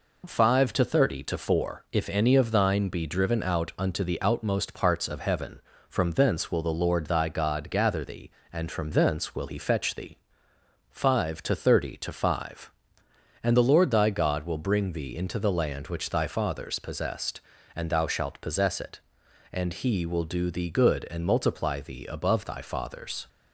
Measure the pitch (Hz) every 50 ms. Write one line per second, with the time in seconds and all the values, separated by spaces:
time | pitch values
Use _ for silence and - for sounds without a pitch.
0 | _ _ _ _ - - - - 113 113 127 131 135 123 - - 123 - - 165
1 | 135 131 69 67 - - - - - - 92 82 65 50 - - _ _ - -
2 | - - 85 101 110 123 131 135 123 113 110 104 98 95 98 101 101 95 95 85
3 | 82 78 80 92 95 98 120 113 - 92 90 82 82 - - - 95 95 90 -
4 | 95 85 85 - - 101 104 - - 107 98 98 - - - - - 90 87 -
5 | - - 87 78 - 101 92 78 73 - - - _ _ - - _ _ - -
6 | 90 87 80 - 139 127 87 78 - - 92 82 78 82 80 82 87 87 87 85
7 | 78 78 87 82 80 82 80 82 78 76 76 76 73 73 - 98 113 110 - 80
8 | 73 60 - - - - _ _ _ _ - 82 82 80 - - 78 78 82 135
9 | 170 113 78 78 - - - - 71 - 73 73 - - 117 110 - - - -
10 | 98 80 78 _ _ _ _ _ _ _ _ _ _ _ _ _ _ _ _ -
11 | - 135 131 120 87 80 82 - - - 101 - - 127 123 87 71 67 55 -
12 | - - 76 - - 90 80 - - - - - - - _ _ _ _ _ _
13 | _ _ _ _ _ _ _ _ - 120 120 120 120 123 143 170 185 139 113 107
14 | 104 107 101 - 80 76 73 78 78 87 82 78 80 98 101 104 101 95 78 82
15 | 71 65 58 78 95 92 - 110 98 104 92 87 80 73 69 69 73 - 87 80
16 | - - - 82 80 76 - 113 107 95 80 65 - - - - - - 80 -
17 | 82 69 - - - - - - _ _ _ _ _ _ - 85 85 82 82 80
18 | 80 73 - - 73 67 - - - - 78 95 98 95 - - - - - -
19 | _ _ _ _ _ _ _ _ _ _ - 92 92 90 - - - 127 110 92
20 | 85 85 87 85 82 78 87 87 90 87 82 92 87 85 80 123 127 110 76 71
21 | - - 85 82 85 90 110 123 - 123 - - - 76 71 71 71 - 67 62
22 | - - - 78 - 92 110 104 - - - - - - - 69 58 - - -
23 | - - - - - - _ _ _ _